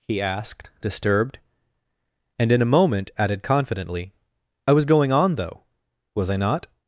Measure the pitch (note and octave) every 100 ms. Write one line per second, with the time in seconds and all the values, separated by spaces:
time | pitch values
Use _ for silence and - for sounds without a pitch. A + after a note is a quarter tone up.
0 | - G#2 G2 G2 G#2+ - - _ G#2+ -
1 | G#2 G2+ B2 - _ _ _ _ _ _
2 | _ _ _ - A2+ B2 A#2 D3 F#3 G2+
3 | F#2+ - G2+ G2+ - C#3 C3+ - F2 F2
4 | F#2 _ _ _ _ _ - D3 D3 D#3
5 | C#3 C3+ F#3+ C3 E2 - _ _ _ _
6 | _ G#2+ F#2 G2 G2 D#3 - _